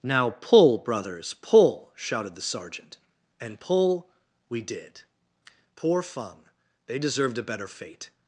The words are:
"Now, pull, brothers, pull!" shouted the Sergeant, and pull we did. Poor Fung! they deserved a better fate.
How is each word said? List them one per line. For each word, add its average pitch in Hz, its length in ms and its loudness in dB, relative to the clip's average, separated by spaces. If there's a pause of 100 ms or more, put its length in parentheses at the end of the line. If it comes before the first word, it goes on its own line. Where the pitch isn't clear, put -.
"Now, 127 280 0
pull, 156 480 6
brothers, 95 600 -8
pull!" - 540 4
shouted 101 400 -8
the 92 60 -14
Sergeant, - 560 -12 (420)
and 110 200 -14
pull 180 480 0 (420)
we 117 120 -6
did. 87 400 -14 (720)
Poor 175 280 0
Fung! 101 420 -14 (420)
they 127 120 -8
deserved 135 380 -2
a 117 60 -6
better 101 240 -8
fate. - 420 -18 (180)